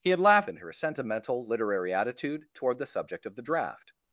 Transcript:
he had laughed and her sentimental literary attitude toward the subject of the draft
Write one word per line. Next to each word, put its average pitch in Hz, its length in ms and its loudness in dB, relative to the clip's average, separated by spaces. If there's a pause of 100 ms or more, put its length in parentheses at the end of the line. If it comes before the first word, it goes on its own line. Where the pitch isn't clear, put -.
he - 80 2
had 185 100 4
laughed 202 300 6
and 87 120 -10
her - 140 -12
sentimental 123 720 -2
literary 101 460 0
attitude 127 600 -2
toward 123 260 -2
the 139 60 -4
subject - 400 -6
of 104 100 -10
the 123 60 -10
draft 123 500 -4 (220)